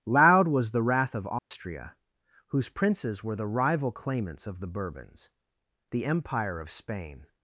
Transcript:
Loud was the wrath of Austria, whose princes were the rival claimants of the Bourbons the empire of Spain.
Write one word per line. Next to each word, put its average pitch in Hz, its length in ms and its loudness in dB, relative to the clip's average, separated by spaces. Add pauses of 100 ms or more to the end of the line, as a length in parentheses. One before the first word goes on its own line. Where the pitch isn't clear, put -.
Loud 170 420 8
was 131 240 2
the 117 100 2
wrath 127 320 2
of 101 140 -6
Austria, - 680 -8 (520)
whose 135 220 0
princes 190 540 0
were 110 120 -4
the 107 100 -4
rival 127 460 0
claimants 110 560 -4
of 92 140 -8
the 95 80 -6
Bourbons 82 640 -8 (640)
the 120 140 -2
empire 117 540 -2
of 78 100 -10
Spain. 76 560 -8 (180)